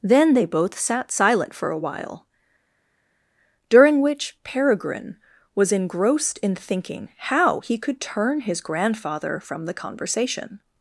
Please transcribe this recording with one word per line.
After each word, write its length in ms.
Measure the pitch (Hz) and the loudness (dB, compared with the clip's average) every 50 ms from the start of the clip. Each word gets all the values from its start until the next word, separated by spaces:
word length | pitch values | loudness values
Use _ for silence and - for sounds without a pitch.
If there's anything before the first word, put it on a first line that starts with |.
| - | 4
Then 300 | 190 240 277 311 320 277 | 6 6 6 6 6 4
they 120 | 247 190 | 4 2
both 340 | 165 - 160 170 185 - - | 0 0 0 0 0 -2 -6
sat 320 | - - 233 254 - - | -4 -4 -4 -6 -6 -8
silent 420 | - - 196 208 240 196 - - - | 0 2 2 2 4 2 -2 -6 -8
for 160 | - - - | -6 -6 -6
a 80 | 160 | -4
while, 480 | 160 160 143 143 - - - - 165 _ _ _ _ _ _ _ _ _ _ _ _ _ _ _ _ _ _ _ _ _ _ _ _ _ _ _ _ _ _ | -4 -6 -8 -8 -10 -12 -12 -14 -18 _ _ _ _ _ _ _ _ _ _ _ _ _ _ _ _ _ _ _ _ _ _ _ _ _ _ _ _ _ _
during 300 | 226 240 277 302 302 277 | 8 8 10 8 6 4
which 380 | 277 294 294 285 - - _ _ | 2 0 -2 -2 -8 -12 _ _
Peregrine 760 | _ - - 262 277 285 214 170 - 147 135 - - - - _ _ _ _ _ _ _ _ | _ -8 -4 0 2 2 2 0 -2 -8 -8 -8 -10 -14 -18 _ _ _ _ _ _ _ _
was 180 | 196 202 190 | 0 2 2
engrossed 640 | 208 190 185 170 - 175 190 233 294 302 - - - - | 2 0 0 -2 -2 0 2 2 2 0 -2 -4 -6 -4
in 180 | - 202 185 | -2 -2 -2
thinking 540 | - - - - 185 - - - - - - _ | -4 -4 -4 -4 -4 -4 -8 -12 -12 -14 -16 _
how 440 | _ - - 269 302 359 285 - - | _ -6 -2 0 2 2 2 0 -2
he 180 | - - 233 226 | -4 -4 -4 -2
could 220 | - - 262 - | -2 -6 -6 -6
turn 400 | - - - 208 208 247 294 302 | -8 -8 -4 -2 0 0 -2 -2
his 200 | 240 202 175 - | -2 -4 -6 -4
grandfather 760 | - - 156 160 190 226 220 220 - 151 151 151 156 151 151 - | -6 -6 -4 -2 -2 -2 -2 -2 -6 -6 -6 -4 -6 -6 -6 -6
from 280 | - - 143 160 165 | -8 -10 -10 -8 -8
the 80 | 165 175 | -8 -8
conversation. 880 | - - - - - - 190 - 220 247 254 - - - - 196 202 _ _ _ _ | -8 -10 -12 -10 -8 -6 -4 -2 -2 -2 -2 -4 -8 -10 -12 -16 -20 _ _ _ _